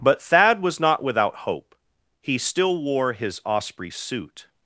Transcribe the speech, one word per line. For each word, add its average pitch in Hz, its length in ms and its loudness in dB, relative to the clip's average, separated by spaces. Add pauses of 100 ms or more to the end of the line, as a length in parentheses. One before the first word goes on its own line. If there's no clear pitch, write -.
But 135 200 4
Thad 202 420 4
was 175 160 -4
not 156 240 2
without 110 320 0
hope. - 400 -8 (460)
He 131 160 -4
still 180 440 -2
wore 135 320 -2
his 101 320 -6
Osprey 104 460 -4
suit. - 560 -10 (180)